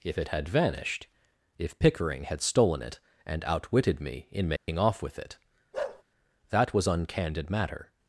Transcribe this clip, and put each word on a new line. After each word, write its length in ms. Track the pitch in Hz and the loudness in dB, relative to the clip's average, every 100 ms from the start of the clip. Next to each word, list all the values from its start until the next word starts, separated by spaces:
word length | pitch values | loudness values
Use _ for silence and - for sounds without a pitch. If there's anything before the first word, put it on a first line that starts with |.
If 160 | 87 82 | -4 -4
it 120 | 78 | -2
had 180 | 80 78 | -4 0
vanished, 600 | 123 147 - - - - _ _ _ _ - | 2 2 -2 -6 -8 -12 _ _ _ _ -8
if 200 | 85 - | -8 4
Pickering 460 | 156 - 82 65 | 4 4 -4 -4
had 180 | 71 78 | -6 -4
stolen 400 | - - 107 73 | 2 4 6 4
it 200 | 60 - _ _ | -6 -12 _ _
and 180 | - 80 | -8 -6
outwitted 560 | 76 82 - 117 - 73 | -2 -4 2 2 2 0
me 300 | 71 64 - | -4 -10 -8
in 160 | 98 87 | -4 -2
making 320 | 78 - 80 | -2 -2 2
off 220 | 110 - | 2 0
with 180 | 71 - | -8 -10
it, 180 | - - _ _ _ - - - _ _ _ _ _ | -14 -18 _ _ _ -8 -8 -8 _ _ _ _ _
that 240 | 107 127 | 2 4
was 160 | 104 95 | 4 2
uncandid 640 | 85 82 - 82 80 78 | 0 0 -2 -2 -4 -2
matter. 420 | 104 98 71 - _ | -2 -2 -6 -14 _